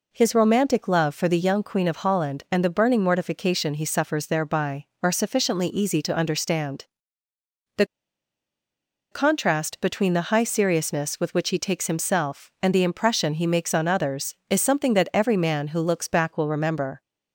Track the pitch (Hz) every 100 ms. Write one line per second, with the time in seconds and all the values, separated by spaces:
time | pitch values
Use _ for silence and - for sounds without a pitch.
0 | _ - 226 226 214 226 277 233 - 175
1 | 151 - 175 170 185 202 208 196 180 156
2 | 190 190 147 139 - 185 180 170 233 240
3 | 185 180 175 165 185 175 151 147 156 -
4 | 156 156 - 160 156 156 147 139 - _
5 | 180 - 208 262 - 202 175 - 202 160
6 | 160 165 160 151 - 165 143 139 - _
7 | _ _ _ _ _ _ _ - 202 _
8 | _ _ _ _ _ _ _ _ _ _
9 | _ - 285 311 196 156 156 - 190 -
10 | 190 175 170 220 233 - 196 165 - 151
11 | 147 - 165 180 - 180 - 175 - 165
12 | - 185 143 - - _ 190 185 180 -
13 | 220 226 156 156 170 170 - 170 165 185
14 | 143 139 - - _ 190 - 277 269 196
15 | 175 196 214 202 165 151 147 165 165 170
16 | - 175 160 - 151 151 156 156 135 -
17 | _ _ _